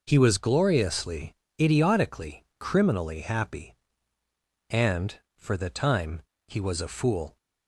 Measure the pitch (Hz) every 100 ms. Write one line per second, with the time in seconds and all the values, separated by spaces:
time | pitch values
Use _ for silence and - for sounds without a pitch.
0 | - 147 127 98 113 139 196 151 95 -
1 | - 80 80 _ _ - 156 151 165 220
2 | 147 - 78 - _ _ - 185 208 98
3 | 80 80 - 113 110 76 82 _ _ _
4 | _ _ _ _ _ _ _ 110 117 87
5 | 95 - _ _ - 98 90 - 143 117
6 | 80 80 _ _ _ 113 98 85 90 -
7 | 127 92 76 _ _ _